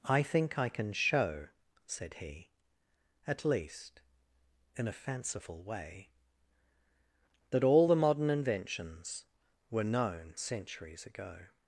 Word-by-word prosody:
"I 135 +2 +4
think 160 +2 0
I 130 -2 +1
can 110 -3 -5
show," 75 -5 +2 0.4
said - - -8
he, 80 +5 -13 0.8
"at - - -4
least, - - -3 0.7
in 120 -3 -3
a 105 - -5
fanciful 125 -10 -7
way, 95 -2 -10 1.4
that 130 0 +2
all 155 +6 +9
the 170 0 +7
modern 150 -1 +4
inventions 90 - -3 0.4
were 110 -1 -1
known 105 -8 -2
centuries 80 0 -8
ago." - - -13
110 Hz, 115 wpm, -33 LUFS, 85-135 Hz, 1.4 s, all